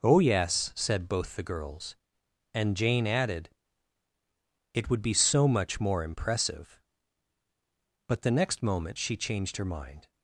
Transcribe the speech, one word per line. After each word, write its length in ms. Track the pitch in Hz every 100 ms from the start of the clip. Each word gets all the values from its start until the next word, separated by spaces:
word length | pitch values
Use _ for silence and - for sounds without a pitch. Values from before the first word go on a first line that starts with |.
Oh 160 | 110 165
yes," 520 | 151 98 87 - -
said 340 | - - 104 90
both 260 | 95 85
the 80 | -
girls, 520 | 90 85 73 76 - - _ _ _ _ _
and 240 | 117 104 98
Jane 300 | 113 123 110
added:" 420 | 120 123 85 82 _ _ _ _ _ _ _ _ _ _ _ _
It 160 | 123 110
would 120 | 120
be 120 | 113
so 340 | 104 - 147 143
much 320 | 113 92 -
more 240 | 101 92
impressive." 760 | 80 80 - 117 - - 87 - _ _ _ _ _ _ _ _ _ _ _ _ -
But 140 | 117
the 100 | 123
next 300 | 123 185 -
moment 380 | 107 92 82 -
she 180 | - 110
changed 400 | - 104 95 -
her 100 | 95
mind. 440 | 82 67 73 _ _